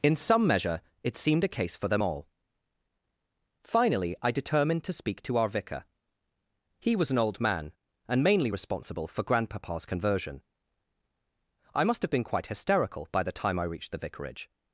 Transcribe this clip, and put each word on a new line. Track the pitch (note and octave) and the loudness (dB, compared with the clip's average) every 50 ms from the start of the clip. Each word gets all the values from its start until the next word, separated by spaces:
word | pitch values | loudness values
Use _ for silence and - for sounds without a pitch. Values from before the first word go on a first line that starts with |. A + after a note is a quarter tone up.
| - | 4
In | D3 D#3 | 4 2
some | - - - A3+ A3+ A3+ | 4 4 4 4 4 6
measure | E3+ A2 F#2 - F2 E2 D#2+ _ _ _ _ - | 4 4 2 2 0 -2 -4 _ _ _ _ -4
it | B2 - | -4 -2
seemed | - - D3+ D3+ E3 F3+ | 0 2 2 2 2 2
a | |
case | - - - F#2+ F2 - | 0 -2 -2 -4 -4 -2
for | - - | -4 0
them | G2 G#2+ G#2 | 0 2 2
all. | G#2 F#2 D#2 D2 - _ _ _ _ _ _ _ _ _ _ _ _ _ _ _ _ _ _ _ _ _ _ _ _ _ _ _ | 2 0 -2 -4 -10 _ _ _ _ _ _ _ _ _ _ _ _ _ _ _ _ _ _ _ _ _ _ _ _ _ _ _
Finally | _ - - A#3 B3 A3+ C#3 G2 F2+ E2+ F2 - | _ 0 2 4 4 4 2 2 0 -2 -4 -2
I | - B2 | -2 0
determined | B2 C#3 C3+ - D3+ D3+ D3 D3+ E3 E3 - | 0 0 -2 0 2 2 2 2 0 -2 -2
to | - | -6
speak | F3 - - A2 G2 - | -8 -4 -4 -4 -6 -4
to | - - A#2+ | -6 -2 0
our | A#2 A2+ G#2 | 2 0 2
Vicar. | G2+ G#2 - - - C2+ - _ _ _ _ _ _ _ _ _ _ _ _ _ _ _ _ _ _ _ | 0 -4 -4 -4 -10 -10 -10 _ _ _ _ _ _ _ _ _ _ _ _ _ _ _ _ _ _ _
He | - A#3 A#3 | 0 0 2
was | G3 E3 - | 2 2 2
an | C3+ A#2+ | 2 2
old | A2+ A2 G2 - | 2 0 0 0
man, | A#2+ G#2+ G2 E2 D2+ D2+ - _ _ _ _ _ _ | 0 0 0 0 -4 -10 -14 _ _ _ _ _ _
and | - A#2+ B2+ | 0 0 2
mainly | C#3+ F#3 G#3 G3 C#3+ A2+ | 4 4 4 4 2 0
responsible | G2 F#2+ - _ G2 F2 - - E2 E2+ D#2+ - | -2 -4 -4 _ -6 -6 -4 -8 -6 -6 -6 -4
for | - - A2 | -4 -6 0
grandpapa's | - B2+ A#2 A2+ - - - - - E2+ E2 - | 0 0 0 0 -4 -8 -12 -6 -6 -6 -6 -4
conversion. | - F#2+ F2 F#2 G#2 G2+ F#2 - - C#2 C2+ _ _ _ _ _ _ _ _ _ _ _ _ _ _ _ _ _ _ _ _ _ _ _ _ _ _ _ | -4 -4 0 2 2 0 0 -2 -6 -12 -14 _ _ _ _ _ _ _ _ _ _ _ _ _ _ _ _ _ _ _ _ _ _ _ _ _ _ _
I | - D#3+ | 0 0
must | G#3+ A#3+ - | 0 2 0
have | - E3 | 0 0
been | - B2+ A#2 | 0 0 0
quite | - - F2+ - | 0 -2 -2 -2
hysterical | - G#2+ - - - G3 F#3 B2 - - - D#2 - | -4 -8 -4 0 2 2 2 2 0 -4 -10 -10 -2
by | - F#2+ | 0 0
the | F2 F2+ | 0 0
time | - - - G2+ F#2 F2+ | -4 -2 -2 0 0 0
I | F2 | -2
reached | E2+ E2+ E2 - - | -2 -4 -6 -8 -8
the | - D#2 | -8 -6
vicarage. | - D2+ - - C#2+ C2 A#1+ - - _ _ _ _ _ | -8 -8 -8 -8 -10 -10 -10 -12 -18 _ _ _ _ _